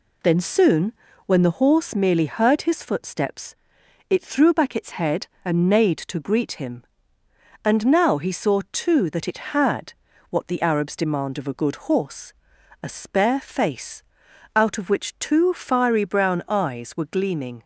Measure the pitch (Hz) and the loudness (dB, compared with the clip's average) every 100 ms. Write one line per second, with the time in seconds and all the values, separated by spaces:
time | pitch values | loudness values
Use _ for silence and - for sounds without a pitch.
0 | _ _ 185 165 - - 349 156 196 _ | _ _ 2 2 0 4 4 4 0 _
1 | _ _ - 185 175 - 269 311 - 202 | _ _ 0 4 4 4 4 4 0 0
2 | 190 170 151 - 226 294 - 320 - 208 | 2 2 0 2 2 2 0 -4 -4 -6
3 | - - 143 - - - _ _ _ _ | -6 -6 -6 -6 -20 -20 _ _ _ _
4 | _ 370 - - 320 320 - - - - | _ -2 -2 2 4 4 -2 -4 -8 -4
5 | 160 156 - _ 185 170 180 214 214 156 | -2 -2 -6 _ -2 0 4 4 2 0
6 | - 170 165 220 208 - 131 120 _ _ | -6 -8 -2 -2 -2 -8 -8 -10 _ _
7 | _ _ _ _ _ - 214 220 226 320 | _ _ _ _ _ -4 0 2 4 4
8 | 330 143 170 180 214 202 - - - 320 | 4 0 -2 -2 0 0 -2 -6 0 2
9 | 170 165 160 - - 294 254 131 - - | 2 -2 -6 -10 -6 0 0 -2 -8 -20
10 | _ _ _ 175 - 175 170 151 147 - | _ _ _ -4 -4 -2 0 0 -2 -4
11 | 156 147 139 135 135 131 147 - - 302 | -2 -2 -4 -6 -8 -2 -4 -4 0 0
12 | - - - _ _ _ _ - 160 - | 0 -12 -20 _ _ _ _ -14 -14 -12
13 | - 196 208 269 - - 196 123 - - | -4 0 2 0 -4 -2 -2 -2 -14 -18
14 | _ _ _ - - 214 220 - 185 202 | _ _ _ -20 -4 0 0 -2 -2 -2
15 | - _ - 302 359 349 - 254 247 220 | -2 _ 0 2 2 0 -2 0 2 0
16 | 202 202 190 180 - 208 160 120 120 - | 0 0 2 0 -2 -2 -2 -4 -10 -8
17 | 151 180 196 165 123 120 | -4 -2 -2 -4 -6 -10